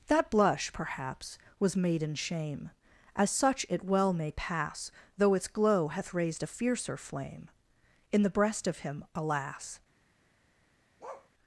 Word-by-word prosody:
That 320 +1 +4
blush, 210 -3 +4
perhaps, - - -7 0.2
was 195 -1 +2
maiden 165 -4 0
shame 150 -1 -4 0.5
As 200 0 +4
such 270 -1 +3
it 175 +2 -2
well 195 0 +3
may 155 -3 -3
pass - - -4 0.3
Though 200 -1 +6
its 185 -1 0
glow 210 -8 +3
hath 190 +2 -6
raised 165 -3 -1
a - - -3
fiercer 245 +4 -2
flame - - -10 0.6
In 210 -1 +5
the 200 - +4
breast 205 +1 +1
of 175 - -2
him, 140 - -8
alas! 150 -4 -4
190 Hz, 135 wpm, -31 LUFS, 160-205 Hz, 0.6 s, Though